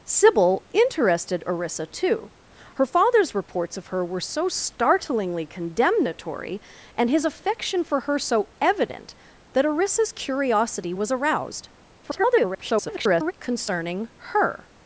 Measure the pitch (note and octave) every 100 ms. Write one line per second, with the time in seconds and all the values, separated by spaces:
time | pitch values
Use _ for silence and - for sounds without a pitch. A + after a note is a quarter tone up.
0 | - - G#4 E4+ F3+ F#3+ - G4 B4 -
1 | A3 E3+ - F3 - F3 E3+ - D#3+ -
2 | F#4 A3+ - - - - - - C4+ F4
3 | G#4+ A#4 D#4+ G3+ - F#3 E3+ - - F#3
4 | F3 F#3 - D4 F4+ - - - B3 F#4
5 | - A#3 F#3 E3+ D#3 F#3 E3+ E3 C#4+ A4+
6 | A3+ - E3+ - - F#3+ - - - -
7 | A#3 D4+ D4 - F#4+ A4+ - F#4 E4 C#4
8 | - C#4+ - A3+ G#3 - D#4 G4+ C4 -
9 | - - - - - B3+ D4 D4+ G4 -
10 | A4 - - C4 C#4 G#3+ A3+ - F3 F#3
11 | G#3 E3+ D4+ A3 C3 - - - - -
12 | - - A4+ A#4+ F#3 F#3 - A3 - G#4
13 | G#3 E3+ D#4+ - - A#3+ - F3 E3+ F3+
14 | A3+ - - G#4+ - - - -